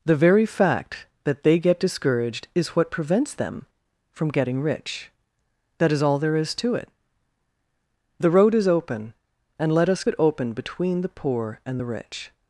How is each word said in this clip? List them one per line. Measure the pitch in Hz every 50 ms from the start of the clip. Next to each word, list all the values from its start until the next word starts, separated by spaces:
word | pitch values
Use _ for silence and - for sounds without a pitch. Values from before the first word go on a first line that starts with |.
| _
The | 160 160
very | 139 160 175 190 214 226
fact | 208 - - 202 170 127 85 - _ - - - _ _ _ _
that | 147 139 _ -
they | 151 165 170
get | 165 175 175 175
discouraged | 190 185 - - - 143 123 120 117 120 113 - - _ _
is | 175 156 -
what | - 170 160 -
prevents | - - 156 143 175 233 294 - -
them | - 110 82 - - - _ _ _ _ _ _ _ _ _
from | _ - 165 151
getting | 139 147 131 123 127 131
rich. | 143 156 131 - _ - - - - - _ _ _ _ _ _ _ _ _ _ _ _ _
That | _ 170 156
is | 151 143
all | 151 147 143
there | 139 156 156 156
is | 156 156 156 -
to | - - 247 233
it. | - - _ _ _ _ _ _ _ _ _ _ _ _ _ _ _ _ _ _ _ _ _ _ _ _ _ _ _
The | 156 170
road | 165 190 202 220 220
is | 226 196
open, | 185 170 165 - - 123 107 107 113 - _ _ _ _ _ _ _ _ -
and | 156 156
let | 160 165 170 180
us | 190 - - -
it | - -
open | 160 156 151 - 127 117
between | 110 127 - - - - 175 185 180 180
the | 180 185
poor | _ - - 143 127 117 113 107 110 - _
and | 131 131
the | 123 123
rich. | 120 113 - - _ - - - - _ _ _